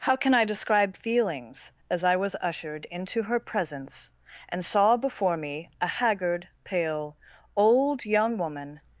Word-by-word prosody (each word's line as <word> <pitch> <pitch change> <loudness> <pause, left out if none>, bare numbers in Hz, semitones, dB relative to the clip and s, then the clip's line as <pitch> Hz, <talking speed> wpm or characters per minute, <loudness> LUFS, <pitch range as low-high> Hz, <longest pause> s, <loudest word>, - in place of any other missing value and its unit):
How 260 - +4
can 265 0 +2
I 235 -3 +6
describe 205 -2 +1
feelings 210 - -2 0.2
as 180 0 -2
I 180 0 +4
was 195 +1 -1
ushered 155 -3 -5
into 185 +6 -3
her 235 +3 -1
presence, 150 -12 -2 0.4
and 180 0 +2
saw 210 +5 +7
before 200 -9 -1
me 150 +1 -7
a - - +1
haggard, 180 -5 0 0.2
pale, 155 -5 -3 0.4
old 250 +6 +4
young 215 +1 +1
woman 150 -3 -7
185 Hz, 145 wpm, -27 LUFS, 165-225 Hz, 0.4 s, saw